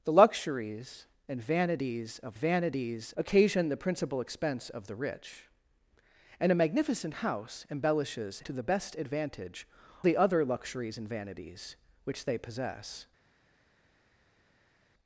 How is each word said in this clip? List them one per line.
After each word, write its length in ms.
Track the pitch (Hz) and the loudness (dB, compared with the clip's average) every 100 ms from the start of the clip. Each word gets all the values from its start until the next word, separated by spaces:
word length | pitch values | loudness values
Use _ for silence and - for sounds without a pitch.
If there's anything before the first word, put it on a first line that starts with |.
The 80 | - | 6
luxuries 920 | 160 220 - - 131 107 107 131 - - _ - | 10 10 8 -2 -2 -4 -8 -10 -16 -20 _ -8
and 120 | 127 | -6
vanities 760 | 113 165 175 160 135 117 113 - | 0 2 2 0 -2 -4 -6 -10
of 200 | 123 | -12
vanities 800 | 110 156 175 170 139 117 113 113 - | -2 2 2 2 0 -2 -4 -6 -6
occasion 500 | 165 202 208 190 165 | 4 6 6 4 2
the 80 | |
principal 460 | 175 185 175 143 135 | 0 -2 -2 -2 -4
expense 480 | 117 - 156 127 - | -4 -4 -2 -2 -8
of 180 | 117 98 | -10 -10
the 80 | |
rich; 540 | 104 135 - - - - _ _ _ _ _ _ _ - - | -6 -6 -6 -14 -18 -20 _ _ _ _ _ _ _ -20 0
and 140 | 180 | 2
a 80 | 175 | 4
magnificent 540 | 160 220 302 240 233 | 4 2 0 -2 -4
house 520 | - 214 113 113 - - | -4 -4 -4 -6 -14 -10
embellishes 720 | 147 151 156 135 - 104 - | -2 2 2 0 -6 -8 -8
to 80 | - | -8
the 120 | 131 | -6
best 340 | 117 190 - 160 | 0 -2 -2 -8
advantage 720 | 139 147 151 - 92 - - - - - | -4 -4 -4 -8 -12 -12 -18 -20 -20 0
the 120 | 180 | 2
other 300 | 151 190 175 | 6 4 4
luxuries 540 | 135 123 - 127 113 113 | 2 -2 -4 -6 -6 -8
and 100 | 107 | -8
vanities 680 | 110 101 87 82 87 - - _ _ | -8 -8 -10 -12 -14 -16 -18 _ _
which 220 | - 135 - | -8 -6 -4
they 100 | 117 | -4
possess. 680 | - 110 123 92 - - - _ _ _ _ _ _ _ _ _ _ _ _ _ _ _ _ _ _ _ | -4 -6 -6 -6 -12 -14 -16 _ _ _ _ _ _ _ _ _ _ _ _ _ _ _ _ _ _ _